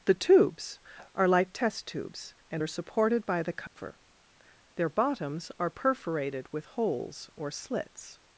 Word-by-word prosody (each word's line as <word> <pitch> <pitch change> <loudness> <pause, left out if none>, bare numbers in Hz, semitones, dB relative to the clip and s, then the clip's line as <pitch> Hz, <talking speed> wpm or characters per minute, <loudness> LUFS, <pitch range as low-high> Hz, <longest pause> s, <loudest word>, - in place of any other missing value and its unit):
The 190 - +7
tubes 375 - +5 0.3
are 190 -1 +4
like 180 0 +5
test 220 -2 -1
tubes - - -9 0.2
and 160 -1 -3
are 155 - -1
supported 220 +7 0
by 175 -3 0
the 175 - -4
cover; - - -12 0.8
their 170 -2 +1
bottoms 170 - -1
are 175 -1 0
perforated 160 - -1
with 155 0 -6
holes 230 -2 -4
or - - -7
slits. - - -8
180 Hz, 145 wpm, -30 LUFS, 160-225 Hz, 0.8 s, The